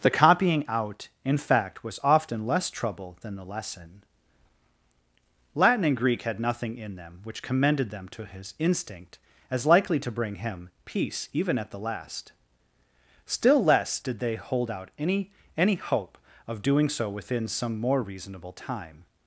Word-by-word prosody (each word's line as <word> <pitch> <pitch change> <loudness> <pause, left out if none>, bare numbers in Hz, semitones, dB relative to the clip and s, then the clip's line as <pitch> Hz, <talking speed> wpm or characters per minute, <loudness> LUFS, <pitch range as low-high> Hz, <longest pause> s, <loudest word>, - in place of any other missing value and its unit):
The - - +5
copying 170 -1 +6
out 110 -2 -4
in 135 +2 +2
fact 145 - +1
was 115 - -8
often 140 -7 +3
less 180 +7 +1
trouble 95 -6 -6
than 105 -3 -9
the 95 - -12
lesson. 95 -2 -10 1.5
Latin 245 -5 +5
and 145 -5 +3
Greek 120 0 +1
had 115 -1 -4
nothing 120 0 -3
in 105 -5 -10
them 85 0 -16
which 110 0 -10
commended 135 -2 +2
them 95 -3 -10
to 110 -2 -11
his 95 +1 -13
instinct 155 - -2 0.3
as 130 +1 -2
likely 170 0 +6
to 125 - -5
bring 110 -3 -4
him 95 -5 -8 0.2
peace - - -3
even - - 0
at 105 0 -8
the 100 - -11
last; 115 +2 -7 1.0
still - - +5
less - - +4
did 125 -5 -6
they 115 -2 -1
hold 125 -1 -3
out 95 -3 -8
any 190 +5 -1 0.2
any 190 +5 +4
hope - - -3 0.3
of 110 -3 -7
doing 145 +2 +3
so 115 -7 -2
within 110 +3 -4
some 115 +1 -2
more 130 +4 +1
reasonable 95 -4 -9
time. 90 -8 -10
115 Hz, 160 wpm, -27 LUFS, 100-140 Hz, 1.5 s, copying